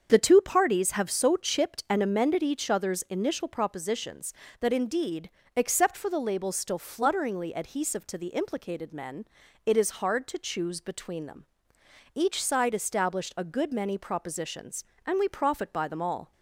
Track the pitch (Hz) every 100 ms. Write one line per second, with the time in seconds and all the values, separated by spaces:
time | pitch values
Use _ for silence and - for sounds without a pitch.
0 | _ 220 - 381 - 359 370 180 190 202
1 | 185 - 254 359 - - 339 - - 202
2 | 196 202 262 359 294 285 - 196 190 185
3 | - 185 233 349 339 - 208 185 165 240
4 | - 73 - - - - 233 254 240 330
5 | 269 160 170 _ _ - 247 - 349 -
6 | 403 339 226 190 190 180 - 208 - -
7 | 262 381 269 185 170 - 170 277 302 196
8 | - 180 175 - 403 - - 170 160 151
9 | 131 143 - - - _ - 220 202 -
10 | 190 233 262 349 - - 170 170 - -
11 | - 170 147 - - _ _ _ _ -
12 | - - 381 - - 269 240 208 - 214
13 | 185 185 - - 175 233 311 240 202 196
14 | - 185 175 165 160 - - - - _
15 | - 381 403 - 277 - 190 165 156 160
16 | 175 151 - _